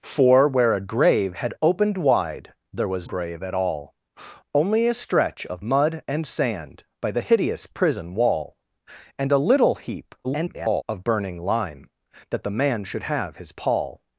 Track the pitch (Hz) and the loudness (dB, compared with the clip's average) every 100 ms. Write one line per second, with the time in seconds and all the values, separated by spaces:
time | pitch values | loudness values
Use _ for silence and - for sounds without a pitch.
0 | - - 127 127 143 131 120 101 98 113 | -6 4 6 8 6 4 2 2 -2 2
1 | 165 120 98 90 120 - 160 180 208 190 | 4 4 0 -2 -6 0 0 2 0 2
2 | 143 113 82 73 - _ _ 98 104 92 | 2 4 2 -6 -14 _ _ -6 -2 -2
3 | 85 92 85 85 92 92 92 76 73 _ | -4 -6 -4 -6 -4 -2 -2 -2 -10 _
4 | _ - - - _ 143 180 220 233 226 | _ -20 -20 -20 _ 0 2 2 2 -2
5 | - 175 92 - - 90 104 139 151 160 | 0 2 0 -4 -10 -8 0 2 2 -2
6 | - 147 156 - 127 95 73 - _ _ | -6 -4 -4 -2 -2 -2 -10 -16 _ _
7 | 110 107 101 226 139 82 - - 175 110 | -4 -2 2 2 2 -2 -10 0 0 0
8 | 85 95 120 82 71 _ _ _ _ - | -6 0 0 0 -6 _ _ _ _ -20
9 | - - 139 139 156 269 202 107 - 90 | -20 -4 2 2 4 4 4 2 -6 -8
10 | - - 127 139 175 - 113 90 - 101 | -10 -8 -4 -4 -4 -4 -2 -2 -2 -4
11 | 104 110 98 87 90 113 92 71 - _ | 0 0 -2 -6 -2 -2 -2 -8 -20 _
12 | _ - _ 117 104 104 139 113 98 113 | _ -20 _ -6 -4 0 0 0 -4 -8
13 | - 147 90 - 87 - - 110 80 - | -4 -4 -4 -8 -16 -6 -2 0 -2 -10
14 | _ | _